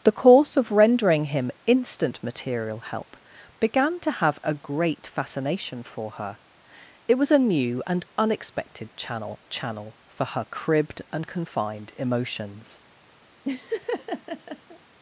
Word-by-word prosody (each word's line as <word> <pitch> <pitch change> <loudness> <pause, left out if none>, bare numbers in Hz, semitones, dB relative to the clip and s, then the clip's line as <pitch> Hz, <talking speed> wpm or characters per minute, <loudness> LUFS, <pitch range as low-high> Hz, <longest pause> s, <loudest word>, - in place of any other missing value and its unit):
The 220 - +7
course 260 +6 +8
of 245 -5 +2
rendering 210 -7 +6
him 140 -4 -2 0.2
instant 245 - +3
material 115 -3 -3
help 115 - -10 0.4
began 270 +9 +2
to 320 - 0
have 155 - +1
a 155 - -1
great 150 +2 -2
fascination 135 -3 -4
for 110 -2 -10
her; - - -9 0.7
it 240 +2 +5
was 285 - +4
a 300 - +8
new 135 - +1
and 180 -1 -1
unexpected 220 0 -1
channel - - -7
channel 110 0 -6
for - - -4
her - - -6
cribbed 155 -1 -1
and 155 0 -5
confined 105 -12 -6
emotions. 120 -5 -3
155 Hz, 120 wpm, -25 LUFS, -, 0.7 s, course